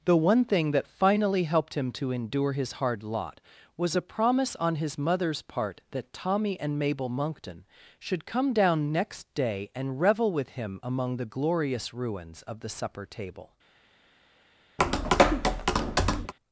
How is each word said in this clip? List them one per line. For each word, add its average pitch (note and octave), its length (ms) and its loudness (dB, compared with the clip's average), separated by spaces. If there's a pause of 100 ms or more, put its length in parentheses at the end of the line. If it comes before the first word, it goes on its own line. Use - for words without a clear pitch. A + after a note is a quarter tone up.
The F3 120 6
one G#3 280 6
thing E3 260 2
that C#3+ 160 2
finally G3 560 2
helped D#3 320 2
him C3 180 0
to C3+ 160 -2
endure B2+ 440 0
his C3+ 200 -2
hard A#2+ 300 -2
lot G#2+ 360 -6 (380)
was E3+ 180 -2
a F3+ 60 2
promise B3+ 540 0
on E3 220 0
his D3+ 200 -2
mother's E3 460 0
part G#2 380 -4 (100)
that C3 200 -6
Tommy G3+ 480 -2
and D3 200 -2
Mabel C#3+ 280 0
Monkton B2 580 -6 (340)
should - 260 -4
come C4+ 260 0
down E3+ 400 4
next - 440 -4
day G#2 400 0
and C3 260 -4
revel G#3 300 4
with D3 180 -2
him G2 320 -6
among B2+ 360 -2
the A#2+ 120 -6
glorious C#3+ 640 -2
ruins G2 500 -6
of A2+ 180 -10
the A2+ 80 -8
supper G#2 360 -6
table. F#2+ 480 -12 (3000)